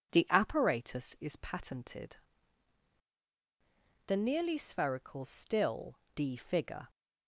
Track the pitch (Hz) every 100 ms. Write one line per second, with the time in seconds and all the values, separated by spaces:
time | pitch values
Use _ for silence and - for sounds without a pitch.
0 | _ 170 - 180 214 311 226 120 - -
1 | - - 147 - - 180 - 131 117 -
2 | - - _ _ _ _ _ _ _ _
3 | _ _ _ _ _ _ _ _ _ _
4 | - 196 220 302 339 311 - - 147 131
5 | - 135 131 - - 220 156 117 - -
6 | _ - 143 123 - 175 - 98 - _
7 | _ _